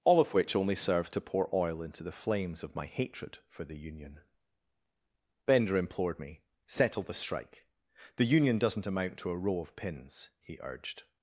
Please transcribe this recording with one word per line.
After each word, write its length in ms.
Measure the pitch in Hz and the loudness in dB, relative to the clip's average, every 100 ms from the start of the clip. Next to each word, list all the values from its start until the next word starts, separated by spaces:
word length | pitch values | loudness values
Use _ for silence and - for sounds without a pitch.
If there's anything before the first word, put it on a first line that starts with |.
All 160 | - 175 | 8 6
of 140 | 151 | 6
which 220 | 95 - | 4 4
only 200 | 101 95 | 2 2
served 380 | 95 - 87 87 | 4 4 2 0
to 80 | 98 | -6
pour 320 | - 95 87 | -2 -2 2
oil 280 | 95 85 82 | 2 0 -2
into 220 | 80 - | -6 -6
the 80 | 85 | -8
flames 520 | - - 104 90 82 | -6 -2 0 -2 -6
of 120 | 82 | -6
my 100 | - 73 | -8 -6
hatred 500 | - 127 - - - _ | -4 -4 -6 -12 -14 _
for 160 | - | -14
the 140 | 76 76 | -12 -10
union 440 | 78 78 73 76 _ _ _ _ _ _ _ _ _ _ _ _ | -10 -12 -14 -18 _ _ _ _ _ _ _ _ _ _ _ _
Bender 320 | - 131 104 95 | 4 4 4 2
implored 420 | 87 - 90 80 | 0 -2 -4 -4
me 240 | 71 80 _ _ - | -10 -14 _ _ -4
settle 360 | - 120 - | 2 2 0
the 100 | 85 | -6
strike 540 | - - 71 - - _ _ _ _ - | -4 -2 -4 -8 -20 _ _ _ _ -18
"The 100 | - | -2
union 340 | 120 156 143 110 | 4 6 4 4
doesn't 280 | 110 104 101 | 2 0 -2
amount 300 | 95 92 - | -2 -2 -4
to 120 | 92 | -6
a 60 | 90 | -2
row 220 | 98 90 | -2 -2
of 160 | 80 | -4
pins," 540 | - 98 73 67 - - _ | -8 -8 -8 -8 -10 -10 _
he 180 | - 85 | -16 -12
urged. 420 | 65 64 - - - _ | -10 -10 -10 -12 -18 _